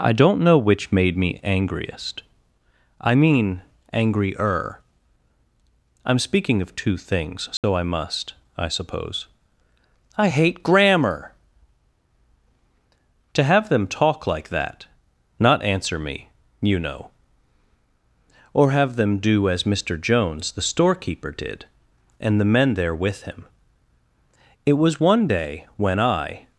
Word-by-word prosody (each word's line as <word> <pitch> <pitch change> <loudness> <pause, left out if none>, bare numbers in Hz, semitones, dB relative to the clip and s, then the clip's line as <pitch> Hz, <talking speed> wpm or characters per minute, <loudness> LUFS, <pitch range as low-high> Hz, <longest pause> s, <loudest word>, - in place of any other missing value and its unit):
I 115 - +4
don't 170 - +5
know 170 -1 +7
which 105 -6 +1
made 90 -3 +3
me 90 -2 -2
angriest 95 -4 -4 0.8
I 120 - +1
mean 125 - +3 0.3
angrier. 105 -3 -1 1.2
(I'm 125 0 +2
speaking 130 - 0
of 90 -1 -7
two 100 -5 -2
things, 85 -2 -5
so 100 -2 -1
I 90 - -1
must, 85 -3 -5 0.2
I - - -3
suppose. - - -6 0.9
I 210 -2 +3
hate 165 0 +2
grammar!) 180 - +4 2.0
To 150 - +3
have 205 +9 +3
them 100 - +2
talk 150 - 0
like - - -4
that - - -5 0.5
not - - +4
answer 95 -4 -1
me, 75 -3 -9 0.3
you 100 -3 +1
know 75 -5 -8 1.4
or 140 -2 +4
have 140 -3 +1
them 105 -3 +1
do 105 -1 +2
as 90 -1 -1
Mister 100 -4 -2
Jones, 90 -3 0
the - - -3
storekeeper, 170 - 0
did, - - -10 0.6
and 105 -1 +1
the 105 0 +2
men 130 +1 +4
there 85 -3 -2
with 95 +4 -4
him. - - -15 1.2
It 145 0 +5
was 160 +1 +2
one 200 +6 +5
day 80 - -3
when 100 0 0
I 125 +1 -2
105 Hz, 125 wpm, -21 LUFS, 90-145 Hz, 2.0 s, know